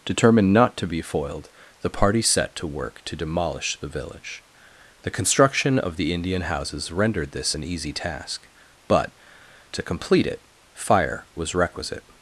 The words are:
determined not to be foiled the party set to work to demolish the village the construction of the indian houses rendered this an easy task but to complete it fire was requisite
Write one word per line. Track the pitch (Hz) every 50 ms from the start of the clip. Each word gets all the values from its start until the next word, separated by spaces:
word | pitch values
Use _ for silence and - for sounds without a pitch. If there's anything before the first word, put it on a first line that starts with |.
| _
determined | - 95 - - 117 117 113 98 95
not | 98 110 120 - -
to | - -
be | 85 85 82
foiled | 80 - - 82 71 69 - 76 73 - _ - - - _ _
the | - 107
party | - - 104 101 104 117
set | 110 - - 92 71 - -
to | - -
work | 80 71 73 62 57 - - _
to | - -
demolish | 76 85 78 82 87 85 80 69 65 - - - -
the | -
village | 73 71 76 - - - - - - - - _ _ _ - - - - - - - _ _ -
the | -
construction | - - - - - - 139 139 - - - 143 131 131
of | - 90 82
the | - - 76 87
indian | 85 85 92 92 90 85
houses | 78 85 71 71 - - 73 71 -
rendered | 82 90 104 110 107 87 73 71
this | - 69 64 - -
an | 78 76
easy | 82 87 82 78 76 71
task | - - 85 78 - - - - - - - _ - - _ _ _ _
but | _ 107 80 - - _ _ - - - - - - - - - _
to | - -
complete | - - 90 82 - - 196 170 -
it | - - - _ _ _ _ _ _
fire | _ - - - 113 98 82 64 57 - - _ _
was | 85 82 - -
requisite | 90 87 85 - - - - - - _ _ - _